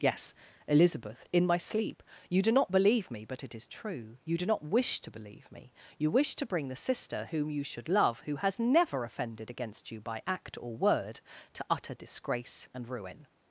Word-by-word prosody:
"Yes, - - +4 0.3
Elizabeth, 145 -8 +3
in 175 0 +5
my 175 -1 +4
sleep. 215 +4 +1 0.3
You 185 +1 +3
do 220 +3 +4
not 260 -6 +4
believe 195 - +4
me, 110 -2 -8
but 130 +4 -8
it 135 - -9
is 115 +1 -9
true. 125 - -9
You 165 +1 0
do 180 +2 -2
not 220 -7 +1
wish 230 +12 +2
to - - -10
believe 105 -1 -16
me. - - -17 0.3
You 155 0 +2
wish 275 - +4
to 280 - -1
bring 170 - -3
the 130 - -7
sister 255 - 0
whom 155 -2 -2
you 145 -1 -3
should 120 -2 -6
love, 175 - +3
who 145 -1 -5
has 195 +4 0
never 250 - +3
offended 115 -1 -7
against 120 -3 -7
you 110 -1 -10
by 110 0 -7
act 185 0 -4
or 120 -2 -8
word, - - +1 0.3
to - - -6
utter - - -1
disgrace 120 +1 0
and 125 -2 -9
ruin. 105 -8 -9
150 Hz, 205 wpm, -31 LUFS, 120-195 Hz, 0.3 s, in